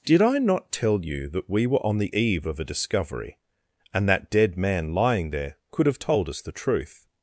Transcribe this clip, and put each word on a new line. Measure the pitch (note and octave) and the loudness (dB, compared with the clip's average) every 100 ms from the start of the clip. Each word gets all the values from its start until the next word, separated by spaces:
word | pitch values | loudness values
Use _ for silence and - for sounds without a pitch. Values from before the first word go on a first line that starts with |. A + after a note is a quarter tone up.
"Did | - E3 | 4 4
I | A3+ C#4 | 6 4
not | A#3+ F#3 _ | 2 0 _
tell | - A2 G#2 | -2 2 0
you | D#2+ C#2+ C#2 | -2 -6 -4
that | F2 - | -6 -2
we | G2+ B2 | 0 2
were | C3+ | 0
on | G#2+ G#2+ | 0 0
the | G#2 G#2 | 0 0
eve | A#2 F2 D#2+ | 0 0 -2
of | D2+ | -6
a | |
discovery, | D2 D2 - G2+ E2 B1+ G#1+ - _ _ _ _ _ | -6 -6 -2 -2 -2 -8 -10 -14 _ _ _ _ _
and | F#2+ G2 | -2 2
that | F#2+ - | 0 2
dead | G#2+ G#2+ F2 | 2 2 2
man | F#2+ F#2 D#2+ | 0 0 -2
lying | F2 A#2+ A2 D#2+ | 0 0 0 -2
there | D2 C#2+ - _ | -6 -8 -10 _
could | - C#3+ | 0 0
have | C3 | 0
told | - D3 D2+ | -2 -2 -2
us | D2 | -8
the | - | -12
truth?" | - - G2+ - - _ _ | -6 -2 -2 -4 -18 _ _